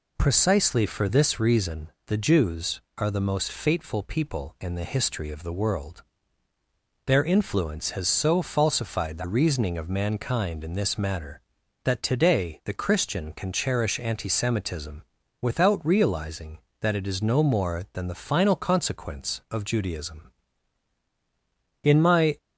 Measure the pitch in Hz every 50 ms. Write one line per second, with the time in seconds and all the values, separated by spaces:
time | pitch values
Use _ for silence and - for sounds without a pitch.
0 | _ _ _ - - 143 127 - - 175 196 208 - - - 120 107 - - -
1 | 107 98 101 135 151 - - - 110 117 120 113 95 87 80 80 78 80 _ _
2 | _ - 107 107 104 - 165 165 117 87 82 82 85 - - - _ _ _ -
3 | 107 107 101 101 98 98 98 95 - - - - - 151 165 165 - - - 104
4 | 95 - - 160 151 - - 78 - 71 - _ - 90 87 87 87 - - 131
5 | - - - - 78 76 73 73 82 85 85 92 107 110 98 78 71 78 - -
6 | _ _ _ _ _ _ _ _ _ _ _ _ _ _ _ _ _ _ _ _
7 | _ - 131 139 - 151 180 208 202 - - 98 85 78 78 78 - - - 98
8 | 90 - - - - 156 165 180 165 - - 151 151 156 - - 113 - - 92
9 | 82 80 82 80 90 90 98 123 156 165 139 127 110 90 87 82 82 82 92 98
10 | 101 104 107 101 - - 127 117 101 87 82 80 78 80 85 98 101 - - -
11 | 101 98 98 87 78 71 78 - _ _ _ _ _ _ _ _ _ 131 127 -
12 | - - 127 120 156 180 160 107 90 82 78 - _ - 98 - - - 208 190
13 | - - - 92 78 78 - - - 92 90 - - 135 127 120 117 107 - -
14 | 120 117 113 - - 98 - - - 123 120 107 - - 90 80 73 76 76 76
15 | - _ _ _ _ _ _ _ - 123 - - 175 202 208 170 156 151 185 214
16 | 196 117 90 78 78 80 80 - 82 78 78 - _ _ _ _ - 107 104 101
17 | 95 98 95 95 107 107 120 147 156 147 123 101 92 87 85 85 90 _ _ 92
18 | 90 90 87 - - - 139 160 190 208 185 - - - 185 180 - - - -
19 | - - 76 69 - - - - _ _ 113 113 101 - 117 110 95 92 82 76
20 | 76 - 78 76 - - _ _ _ _ _ _ _ _ _ _ _ _ _ _
21 | _ _ _ _ _ _ _ _ _ _ _ _ _ _ _ _ - 147 147 151
22 | 160 175 175 170 160 156 147 - _ _ _